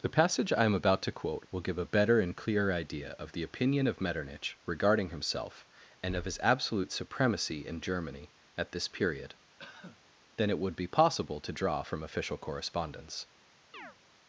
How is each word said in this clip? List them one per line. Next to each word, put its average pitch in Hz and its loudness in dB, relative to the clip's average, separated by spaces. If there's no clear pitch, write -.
The - -2
passage 180 2
I 117 4
am 107 6
about 95 4
to - -2
quote - -4
will 92 -4
give 87 -2
a 87 -2
better 107 6
and 87 0
clearer 101 0
idea 73 -4
of 80 -10
the 85 -4
opinion 135 0
of 120 0
Metternich 78 -4
regarding 98 4
himself, - -6
and 92 -2
of 87 -2
his 92 -4
absolute 113 2
supremacy 90 0
in 80 -6
Germany, 78 -4
at 87 -2
this 87 -4
period, 73 -2
than 104 2
it 85 0
would 90 -2
be 90 -2
possible 87 2
to - -8
draw 78 0
from 78 -6
official 78 -4
correspondence. 78 -6